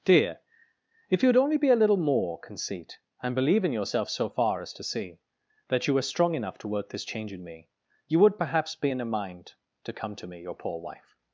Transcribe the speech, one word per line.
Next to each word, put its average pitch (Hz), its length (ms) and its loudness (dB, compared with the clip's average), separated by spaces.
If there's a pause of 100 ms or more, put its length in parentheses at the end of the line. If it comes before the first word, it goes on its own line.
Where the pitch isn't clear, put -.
Dear, 113 360 4 (680)
if 185 120 2
you 262 80 6
would 240 80 4
only 294 200 2
be 294 120 2
a 247 60 8
little 214 220 4
more 120 420 0
conceit, - 580 -10 (240)
and 127 140 -2
believe 151 280 2
in 170 80 0
yourself 107 380 -2
so 110 200 -2
far 104 320 0
as 85 120 -10
to - 100 -14
see 92 360 -8 (480)
that 127 200 0
you 143 60 2
were 135 80 2
strong 175 320 0
enough 113 260 -4
to - 80 -10
work 104 220 -4
this - 160 -8
change 110 260 -8
in 90 120 -10
me, 82 240 -14 (400)
you 160 120 2
would 202 180 6
perhaps 160 380 -2
be 143 160 0
in 127 100 -4
a 123 40 -4
mind 98 500 -6 (300)
to - 80 -8
come 104 240 -8
to - 100 -12
me, 87 140 -12
your 87 140 -8
poor 85 260 -8
wife. - 360 -14 (180)